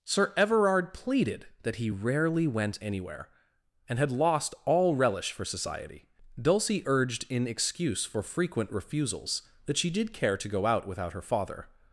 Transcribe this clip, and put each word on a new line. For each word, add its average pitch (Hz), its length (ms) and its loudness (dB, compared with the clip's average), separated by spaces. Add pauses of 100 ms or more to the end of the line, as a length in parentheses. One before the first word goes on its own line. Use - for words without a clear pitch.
Sir 196 320 2
Everard 196 580 4
pleaded 226 540 0 (160)
that 110 140 -2
he 113 120 0
rarely 151 600 2
went 107 340 0
anywhere, 92 480 -6 (580)
and 120 100 -2
had 139 140 2
lost 151 420 0 (100)
all 170 320 4
relish 110 360 2
for 104 120 -8
society. 76 640 -8 (320)
Dulcie 185 460 2
urged 131 440 2
in 123 160 0
excuse 117 600 -2
for 107 160 -4
frequent 117 500 -2
refusals 107 760 -4 (180)
that 143 100 -2
she 175 140 0
did 220 240 -2
care 98 240 2
to 104 120 -8
go 98 160 0
out 110 220 2
without 90 260 -6
her 92 80 -8
father. - 460 -4 (260)